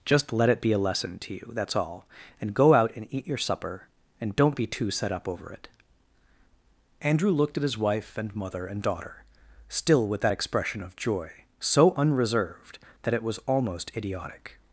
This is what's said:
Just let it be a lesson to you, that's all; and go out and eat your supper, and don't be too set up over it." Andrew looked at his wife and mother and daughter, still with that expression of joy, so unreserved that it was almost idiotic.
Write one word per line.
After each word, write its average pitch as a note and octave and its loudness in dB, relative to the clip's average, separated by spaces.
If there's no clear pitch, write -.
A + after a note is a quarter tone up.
Just C#3 2
let A#2 4
it A2+ 2
be A2+ 2
a G#2 2
lesson F#2 -4
to - -12
you, G#2 -14
that's A2 -6
all; F2 -4
and G#2 -6
go D3 8
out A2+ 6
and A2 -12
eat C3 -8
your C#3+ -6
supper, F2+ -6
and G#2 -4
don't C#3+ 4
be A#2+ -2
too G#2+ -4
set G2 -4
up F2+ -6
over F2 -8
it." - -20
Andrew D#3 2
looked D3 2
at D3 0
his C3 -2
wife G#2+ 0
and G#2+ -6
mother F#2 -6
and G2+ -6
daughter, - -4
still C3 2
with G2+ -2
that G#2 2
expression - -4
of F#2+ -14
joy, F#2 -4
so E3+ 6
unreserved A#2+ 0
that A#2 0
it A2+ -2
was A2+ -4
almost A#2+ -2
idiotic. F#2+ -10